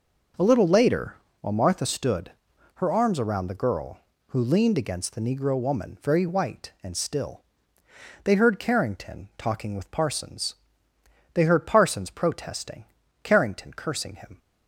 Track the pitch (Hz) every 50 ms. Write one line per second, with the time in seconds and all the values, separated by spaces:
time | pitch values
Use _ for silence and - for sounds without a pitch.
0 | _ _ _ _ _ _ _ - 175 214 254 240 202 165 175 214 254 190 110 69
1 | 60 - - _ _ _ _ _ - 101 104 107 127 170 190 - 135 - - -
2 | - 131 104 87 90 - - _ _ _ _ _ _ _ _ - 185 165 160 214
3 | 240 233 190 139 113 104 107 95 92 90 98 - - 127 104 80 67 65 - -
4 | _ _ _ _ _ _ - 127 120 120 156 202 226 233 214 143 107 - 92 90
5 | - - - 104 110 120 131 135 135 139 135 131 117 135 143 107 87 - 87 -
6 | - 143 151 175 185 165 175 196 170 113 - _ - - _ _ - 92 85 -
7 | - - - 143 113 71 - - _ _ _ _ _ _ _ _ _ _ - -
8 | - - - - _ 196 202 190 233 240 196 - - - 247 233 156 107 98 -
9 | - - - - 95 - _ - - 113 110 - - 104 101 98 98 _ - -
10 | - 147 - - - 95 92 - - - - _ _ _ _ _ _ _ _ _
11 | _ _ _ _ _ _ _ 180 160 160 175 156 - - - 220 190 - - 104
12 | 95 - _ - - 170 - - - - - - - - - - 110 _ _ _
13 | _ _ _ _ _ - - 190 143 107 90 - - - - - - 160 147 -
14 | - - 107 - - - 92 _ _ _ _ _ _